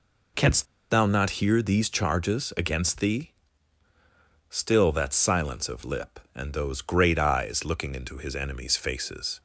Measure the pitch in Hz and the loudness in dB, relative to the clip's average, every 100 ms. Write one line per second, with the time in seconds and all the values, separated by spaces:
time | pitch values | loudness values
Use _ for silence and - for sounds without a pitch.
0 | _ _ _ - 143 - - _ _ 113 | _ _ _ 2 2 2 -4 _ _ 4
1 | 104 101 98 - 101 113 107 101 110 - | 4 4 0 0 2 4 4 2 2 0
2 | 98 85 85 117 - - 87 80 90 - | 0 0 0 -2 -2 -4 -2 0 -2 0
3 | 104 113 165 _ _ _ _ _ _ _ | 0 0 -6 _ _ _ _ _ _ _
4 | _ _ _ _ _ - - 110 90 78 | _ _ _ _ _ -10 2 4 6 2
5 | 67 - - 92 76 62 - 62 - 67 | -2 0 2 0 0 -4 -8 -8 -6 -6
6 | - - _ - 71 73 71 65 - 87 | -6 -16 _ -10 -6 -4 -4 -6 0 4
7 | 90 78 76 65 55 - 76 82 69 65 | 4 4 2 2 -2 -6 -4 -4 -4 -8
8 | 62 65 67 69 69 64 64 - 67 64 | -10 -10 -8 -6 -6 -8 -4 -4 -4 -6
9 | - 50 - - | -8 -8 -10 -8